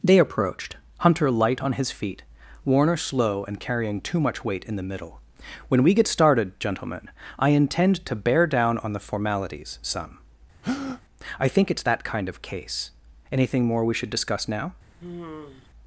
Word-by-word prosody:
They 190 0 +8
approached, 170 - +1 0.2
Hunter 170 -4 +4
light 115 +1 +2
on 135 0 0
his 135 0 -2
feet, 95 -3 -8 0.4
Warner 145 +5 +4
slow 110 -9 -1
and 100 0 -8
carrying 110 -5 -3
too 170 - -2
much 140 -7 -1
weight 95 -2 -4
in 110 - -6
the 95 - -6
middle. 95 -7 -10 0.5
"When 130 -1 +4
we 170 +7 +7
get 225 +1 +4
started, 115 - +4
gentlemen, 100 -3 -6 0.3
I 135 - +3
intend 175 +6 +3
to 125 - -3
bear 120 +11 +3
down 115 -5 +2
on 110 -2 -6
the 100 - -5
formalities, 100 - -5
some. - - -5 1.2
I 135 - +3
think 195 +4 +3
it's 175 - -2
that 115 -2 +1
kind 100 -4 -4
of 95 - -10
case. 65 0 -6 0.4
Anything 130 -1 +2
more 115 -1 +1
we 115 0 +1
should - - -4
discuss 115 -2 -2
now?" 140 - -5
120 Hz, 165 wpm, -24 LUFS, 100-145 Hz, 1.2 s, They